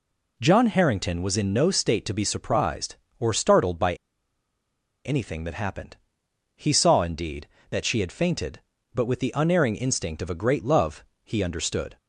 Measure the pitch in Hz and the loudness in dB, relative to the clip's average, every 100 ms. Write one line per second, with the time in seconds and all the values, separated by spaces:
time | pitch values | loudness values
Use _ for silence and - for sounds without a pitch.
0 | _ _ _ _ 120 202 240 190 165 98 | _ _ _ _ 4 6 6 4 2 2
1 | - 87 95 104 98 104 170 - - 110 | -2 -2 -2 0 0 2 2 2 0 0
2 | - 101 101 90 - 123 98 69 - - | -2 -4 -2 -4 -2 0 0 -4 -12 -14
3 | _ _ 117 107 - 202 98 87 92 85 | _ _ -2 0 4 4 4 0 -2 -2
4 | _ _ _ _ _ _ _ _ _ _ | _ _ _ _ _ _ _ _ _ _
5 | - 143 98 80 82 80 101 - - - | -4 -4 -4 -8 -8 -6 -8 -8 -16 -20
6 | _ _ _ _ _ _ 156 135 175 131 | _ _ _ _ _ _ 0 4 4 4
7 | 85 80 82 71 - _ _ 104 - 117 | 2 -4 -6 -8 -14 _ _ -4 -2 -2
8 | 90 - 175 156 71 - _ _ _ 123 | -2 -2 -2 -2 -6 -10 _ _ _ -4
9 | 117 123 127 143 160 180 127 104 131 - | -2 -2 -2 0 2 2 2 0 -2 -2
10 | 90 78 87 82 110 143 107 151 80 - | -4 -6 -6 -2 -2 -2 2 2 0 -4
11 | - _ _ 110 90 80 - 92 73 - | -20 _ _ -4 -2 -4 -4 -4 -6 -12